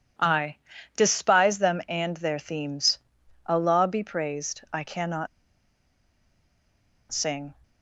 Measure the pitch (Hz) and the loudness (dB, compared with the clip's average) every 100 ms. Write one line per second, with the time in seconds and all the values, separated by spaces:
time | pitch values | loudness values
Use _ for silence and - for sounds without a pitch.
0 | _ - 170 156 147 - _ - - - | _ -2 2 2 -2 -12 _ -20 -14 2
1 | 208 - - 190 196 202 190 175 - 170 | 2 2 4 6 6 4 2 0 -4 -4
2 | 170 165 165 147 - 156 147 143 - - | -4 -2 -4 -4 -6 -6 -6 0 0 0
3 | _ _ _ - - 170 170 170 190 214 | _ _ _ -14 -2 0 4 4 2 0
4 | 208 175 151 147 147 - - 160 151 180 | -4 -4 -4 -6 -8 -12 -8 -8 -6 -6
5 | 170 160 160 _ _ _ _ _ _ _ | -4 -4 -8 _ _ _ _ _ _ _
6 | _ _ _ _ _ _ _ _ _ _ | _ _ _ _ _ _ _ _ _ _
7 | _ - 156 143 143 - _ _ | _ -6 -4 -6 -10 -16 _ _